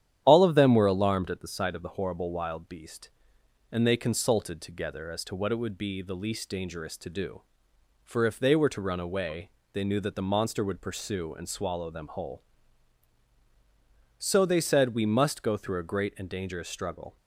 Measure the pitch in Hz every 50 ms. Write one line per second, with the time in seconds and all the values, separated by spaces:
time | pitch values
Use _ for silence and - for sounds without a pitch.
0 | _ _ _ _ _ 131 151 175 190 180 151 147 139 131 120 113 104 98 95 95
1 | 101 98 98 95 90 87 87 - - - - - 98 90 87 85 85 82 - -
2 | 98 92 90 85 90 87 87 85 82 82 82 82 82 _ 90 80 80 82 - -
3 | - - _ _ _ _ _ _ _ _ _ _ _ _ - 117 117 120 120 117
4 | - 123 110 - - - 117 104 - - 85 80 - - 85 90 85 80 - 90
5 | 80 82 82 82 - - 101 92 101 104 113 117 120 113 98 87 104 101 95 95
6 | 92 95 95 90 101 110 110 - - _ 98 95 95 87 85 85 80 78 - -
7 | - 90 82 98 92 67 52 - _ _ _ _ _ _ _ _ _ _ _ _
8 | _ - - 120 117 110 - - 127 131 151 160 151 131 - 107 95 95 90 90
9 | 87 87 90 98 92 80 78 85 92 - _ _ _ _ _ 98 98 98 101 104
10 | 95 101 - - 95 95 101 104 113 110 - - 107 98 92 - - 98 - -
11 | - - 107 92 82 80 - - 90 - - - 101 92 90 87 85 82 80 82
12 | 76 73 - 98 85 69 65 - _ _ _ _ _ _ _ _ _ _ _ _
13 | _ _ _ _ _ _ _ _ _ _ _ _ _ _ _ _ _ _ _ _
14 | _ _ _ _ - - - 196 190 175 180 170 160 - - 139 135 123 107 117
15 | 110 107 107 123 143 147 - - - 117 107 101 - - 95 87 85 82 101 101
16 | 101 104 - - 95 87 92 92 95 92 90 87 82 - - - 98 87 82 -
17 | - - _ _ _